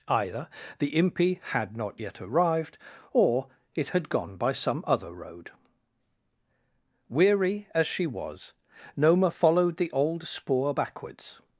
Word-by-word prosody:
Either - - -1 0.3
the 145 +1 -2
impi 180 +2 +2
had 110 0 -2
not 110 -1 -6
yet 105 -3 -9
arrived, 160 +3 +1 0.4
or 130 +3 +3 0.3
it 150 -4 -2
had 180 -4 -1
gone 95 - -3
by - - 0
some - - -2
other 85 - 0
road. 85 -1 -14 1.6
Weary 195 - +3
as 160 -1 +3
she 180 - -1
was, 130 - -9 0.4
Noma 170 +5 +5
followed 170 0 +3
the 175 -2 -1
old 160 +4 -1
spoor 135 -1 -1
backwards. - - -7
160 Hz, 130 wpm, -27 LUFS, 130-180 Hz, 1.6 s, Noma